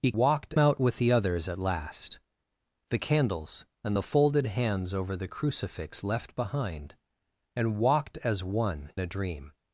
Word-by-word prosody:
He 130 - +4
walked 145 +6 +3
out 145 -2 +6
with 125 -2 +2
the 120 0 +4
others 95 -8 +2
at 85 0 -4
last 90 -4 -4 0.7
the - - +1
candles 120 - 0 0.2
and 105 -1 0
the 100 - +2
folded 145 -1 +4
hands 100 -4 -1
over 95 0 -2
the 95 +1 -6
crucifix 145 -8 -3
left 110 +4 -3
behind 115 - -4 0.6
and 115 -3 0
walked 145 +5 +3
as 110 -6 -1
one 95 -7 -2
a 90 - -1
dream. 85 -6 -6
105 Hz, 155 wpm, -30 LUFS, 95-125 Hz, 0.7 s, out